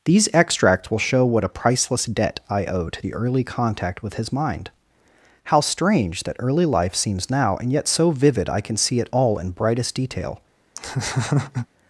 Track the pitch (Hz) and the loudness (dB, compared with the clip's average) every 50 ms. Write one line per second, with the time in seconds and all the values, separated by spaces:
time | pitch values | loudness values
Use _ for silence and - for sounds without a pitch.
0 | _ - 170 214 208 - - 165 170 - - - - 98 92 - - - 113 107 | _ 6 4 4 4 4 4 2 2 2 2 4 4 4 4 4 0 -2 -2 -2
1 | - - - 127 127 123 117 110 101 95 _ - - 120 127 123 - - 127 120 | 0 0 2 2 4 4 4 2 0 0 _ 0 0 2 2 2 0 -2 -2 -2
2 | - 120 101 - 107 - - - _ - 104 101 95 - 90 92 82 82 - - | -2 -2 0 0 0 0 -2 -8 _ -4 -2 -2 -2 -2 -2 -4 -4 -4 -8 -8
3 | - 95 - 85 113 123 127 131 123 - - - 120 117 107 - 110 101 95 - | -8 -6 -4 -2 -2 0 0 0 -2 -2 -2 -2 -2 -2 -2 -2 -4 -6 -6 -6
4 | - 101 - - 113 - 120 135 156 139 87 - 85 - _ _ _ _ _ _ | -10 -8 -6 -6 -6 -4 -4 -4 -2 -4 -4 -6 -10 -14 _ _ _ _ _ _
5 | _ _ _ _ _ _ _ _ _ - 160 151 147 - - - 160 196 214 156 | _ _ _ _ _ _ _ _ _ 2 2 4 4 2 -4 -2 0 2 4 2
6 | 104 85 82 - - - - - - 127 139 165 180 156 120 85 87 92 - - | 2 0 -4 -6 -8 -8 -8 -4 -2 0 2 2 2 2 2 2 0 0 -2 -4
7 | - 110 101 92 - - 127 139 131 101 92 - - 123 131 147 - - - - | -2 -2 -2 -4 -2 -2 0 0 2 0 0 -2 -2 -2 -2 0 0 -2 0 2
8 | 160 175 156 123 139 147 123 110 85 - - 101 - - 113 104 - - 127 120 | 2 2 2 4 4 4 4 4 -2 0 -2 -4 -2 -2 -2 -2 -2 0 0 -2
9 | 113 - - 123 135 117 104 78 87 92 90 - 107 110 117 127 120 - - - | -2 0 0 2 2 2 2 0 -4 -6 -4 0 0 0 2 0 -2 -4 -4 -4
10 | 131 127 - 92 90 - - - _ _ _ _ _ _ _ - - - - 131 | -6 -4 -4 -6 -6 -6 -8 -10 _ _ _ _ _ _ _ -14 -14 -8 -6 -6
11 | 107 - - 135 110 - 151 139 - - - 123 117 _ _ _ _ | -4 -2 -2 -2 0 2 0 0 0 -2 -6 -8 -8 _ _ _ _